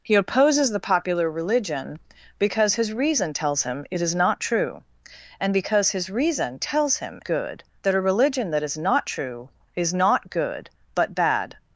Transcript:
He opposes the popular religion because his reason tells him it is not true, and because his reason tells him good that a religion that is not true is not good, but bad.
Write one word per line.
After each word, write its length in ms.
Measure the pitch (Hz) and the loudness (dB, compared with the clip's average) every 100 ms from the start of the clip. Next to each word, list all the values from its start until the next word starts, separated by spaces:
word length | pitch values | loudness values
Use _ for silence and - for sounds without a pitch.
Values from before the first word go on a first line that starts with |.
He 120 | - | 4
opposes 560 | 208 190 247 294 294 269 | 2 4 4 4 4 0
the 80 | 202 | -2
popular 500 | - 180 180 175 165 | 0 0 2 0 0
religion 680 | 156 170 240 196 143 135 151 - - - _ | -2 0 0 0 -6 -6 -12 -16 -20 -20 _
because 340 | 208 220 214 | 0 2 2
his 180 | 226 220 | 2 -2
reason 420 | 220 294 277 170 | 0 0 0 -2
tells 280 | 147 147 143 | -2 -2 0
him 240 | 135 131 - | -2 -4 -4
it 100 | 175 | -2
is 140 | 170 | -2
not 240 | 175 190 - | 2 0 0
true, 440 | - 226 139 73 - _ - - - - | -2 0 0 -4 -18 _ -20 -20 -20 -4
and 140 | 196 | 0
because 380 | 196 - 214 196 | 0 2 2 2
his 180 | 190 180 | -2 -4
reason 480 | 202 320 277 127 131 | 0 0 0 -4 -4
tells 400 | - 294 294 - | -2 0 0 -2
him 240 | 101 113 | -4 -10
good 400 | - 156 80 - - _ | -2 -2 -2 -8 -16 _
that 120 | 196 | 0
a 60 | 190 | 2
religion 520 | 190 196 285 269 196 | 2 2 2 2 -2
that 100 | 151 | -2
is 160 | 147 156 | -2 -2
not 260 | 165 269 | 0 0
true 460 | - - 135 120 127 _ _ | 0 -6 -6 -8 -14 _ _
is 180 | - 170 | -4 -2
not 380 | 180 185 247 - | 2 2 2 -2
good, 400 | 175 139 73 - _ _ | -2 -2 -4 -12 _ _
but 200 | - 170 | -2 0
bad. 400 | 175 165 120 95 - _ | 2 2 2 -2 -12 _